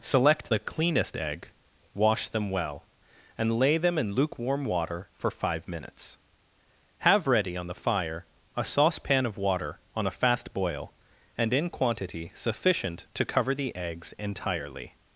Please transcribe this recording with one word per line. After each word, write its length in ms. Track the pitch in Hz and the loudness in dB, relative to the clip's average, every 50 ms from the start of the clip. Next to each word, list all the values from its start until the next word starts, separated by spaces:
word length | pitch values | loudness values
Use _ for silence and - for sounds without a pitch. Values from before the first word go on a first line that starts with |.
Select 520 | - - - 127 127 147 156 - - - | 0 2 4 6 6 6 4 4 2 0
the 100 | 113 104 | 0 0
cleanest 580 | - - - - 160 175 165 120 90 - - | 0 -4 -2 0 0 2 2 2 0 0 -2
egg, 320 | 85 80 76 73 85 - - _ _ _ _ _ _ _ _ _ | -4 -4 -4 -4 -6 -10 -18 _ _ _ _ _ _ _ _ _
wash 340 | 98 107 107 110 - - - | 2 4 4 4 2 -2 -4
them 220 | - 110 104 98 | -4 -4 -2 0
well, 340 | 95 92 82 76 73 71 - _ _ _ _ _ - - - - - - | 0 -2 -2 -2 -6 -10 -14 _ _ _ _ _ -20 -20 -20 -18 -4 -2
and 200 | 113 113 113 117 | 0 0 2 4
lay 180 | 127 143 156 | 4 4 4
them 200 | 165 160 175 175 | 4 2 0 2
in 160 | 165 120 101 | 0 -2 0
lukewarm 520 | 101 117 147 156 - - 120 127 139 143 143 | 2 2 0 0 -2 -6 -2 -2 -2 -2 0
water 440 | 113 92 87 82 82 87 87 90 _ _ | 0 0 0 0 -2 -4 -8 -8 _ _
for 160 | _ - 113 | _ -2 -2
five 360 | - - - 90 85 82 - | -2 0 -2 -2 -2 -2 -4
minutes. 520 | - 85 82 67 - _ - - - - _ _ _ _ _ _ _ _ _ _ _ _ _ _ _ _ _ | -6 -8 -8 -8 -10 _ -14 -14 -14 -14 _ _ _ _ _ _ _ _ _ _ _ _ _ _ _ _ _
Have 280 | - 170 190 208 160 | 2 4 4 4 4
ready 300 | 139 127 110 98 95 87 | 4 4 4 2 0 -4
on 100 | 90 90 | -4 -4
the 80 | 87 90 | -6 -8
fire 520 | - - 123 110 95 87 80 80 85 - _ _ _ _ _ _ | -2 -2 0 0 0 0 -2 -4 -6 -8 _ _ _ _ _ _
a 100 | 120 - | -2 -2
saucepan 600 | - - 143 147 165 - - - - 139 131 131 | 2 4 4 4 4 2 -2 -2 0 0 2 2
of 120 | 117 98 | -2 -2
water 420 | 107 98 98 92 87 87 73 78 - _ _ _ | 0 0 0 0 0 -2 -6 -8 -10 _ _ _
on 120 | 113 104 | -2 -2
a 40 | 95 | -2
fast 420 | - - - 123 120 - - - | 0 2 2 2 2 2 -2 -6
boil, 400 | - 98 95 87 76 69 - - _ _ _ _ - _ _ _ _ | -4 -2 -2 0 -2 -4 -8 -10 _ _ _ _ -20 _ _ _ _
and 160 | - 117 110 | -2 0 2
in 160 | 120 139 170 170 | 2 0 0 -2
quantity 640 | - - 131 120 113 - 98 87 - 82 82 82 - | -2 0 0 0 0 -2 -4 -6 -6 -8 -8 -8 -10
sufficient 720 | - - 117 110 - - 180 175 - - 90 85 85 - _ _ | -4 -4 -4 -4 2 2 2 2 2 -2 -6 -6 -8 -14 _ _
to 100 | - - | -2 -2
cover 300 | - - 135 117 127 139 | 2 2 2 2 2 0
the 200 | 135 139 131 - | -2 -2 -4 -4
eggs 360 | - 90 85 82 82 82 - - - | -4 -4 -4 -4 -6 -10 -12 -8 -4
entirely. 760 | 104 104 101 - - 104 92 80 73 73 65 65 64 - - _ _ _ _ | -4 -4 -4 -2 -2 0 0 0 -2 -6 -8 -10 -12 -12 -16 _ _ _ _